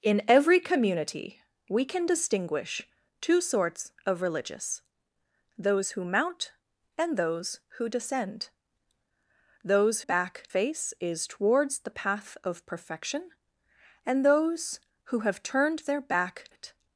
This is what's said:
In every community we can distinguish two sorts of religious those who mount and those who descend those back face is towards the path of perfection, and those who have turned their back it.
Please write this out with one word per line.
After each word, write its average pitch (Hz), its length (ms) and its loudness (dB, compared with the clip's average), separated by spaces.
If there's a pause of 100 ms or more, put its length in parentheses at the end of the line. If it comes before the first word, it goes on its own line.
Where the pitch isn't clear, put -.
In 208 260 2
every 285 320 8
community 208 800 0 (280)
we 240 160 2
can 349 200 -2
distinguish 190 840 -2 (340)
two 349 200 4
sorts 185 500 -2 (140)
of 180 160 0
religious - 600 -4 (760)
those 196 340 0
who 185 120 -6
mount 254 500 -2 (440)
and 320 200 0
those 165 420 -2 (180)
who 233 100 -4
descend 226 640 -4 (1120)
those 208 400 2
back 180 480 -2
face 247 520 -4
is 170 280 -4
towards 262 520 0
the - 120 -12
path - 520 -6
of 175 220 -6
perfection, 277 640 -8 (760)
and 269 200 0
those 320 540 2 (260)
who 233 160 -2
have 214 220 -2
turned 302 360 0
their 285 220 -4
back 180 480 -4
it. - 240 -20 (240)